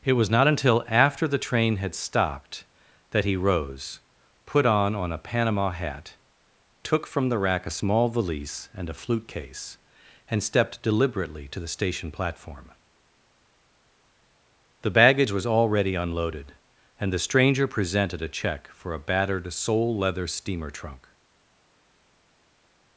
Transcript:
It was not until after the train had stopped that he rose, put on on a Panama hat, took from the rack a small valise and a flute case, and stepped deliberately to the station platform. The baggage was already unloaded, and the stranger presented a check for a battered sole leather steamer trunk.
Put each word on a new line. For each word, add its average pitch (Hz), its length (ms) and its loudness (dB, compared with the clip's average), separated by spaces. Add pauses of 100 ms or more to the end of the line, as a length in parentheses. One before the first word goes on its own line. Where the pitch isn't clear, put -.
It 131 100 2
was 117 160 4
not 117 180 6
until 135 400 4
after 135 400 4
the 139 100 0
train 113 400 2
had 95 160 -4
stopped - 720 -4 (460)
that 104 140 2
he 101 100 0
rose, 80 640 -2 (480)
put 143 180 2
on 104 300 4
on 90 160 -4
a 78 80 -4
Panama 110 500 0
hat, 80 460 -8 (640)
took 156 240 -2
from 131 240 -2
the 120 80 0
rack 92 300 0
a 82 100 -6
small 110 320 2
valise 85 680 -4
and 90 140 -8
a 80 60 -8
flute 113 340 -4
case, - 480 -12 (540)
and 107 120 0
stepped - 400 0
deliberately 92 680 0
to - 100 -8
the 85 80 -8
station 87 440 -4
platform. 85 600 -8 (2000)
The 107 80 -2
baggage 120 420 6
was 98 140 -2
already 104 500 2
unloaded, 82 580 -4 (440)
and 98 140 -2
the 90 60 0
stranger 131 500 2
presented 95 540 -2
a 80 80 -6
check - 380 -6
for - 260 -10
a 78 60 -6
battered 92 520 -2
sole 113 460 -2
leather 92 300 -2
steamer 82 420 -6
trunk. - 400 -14 (1900)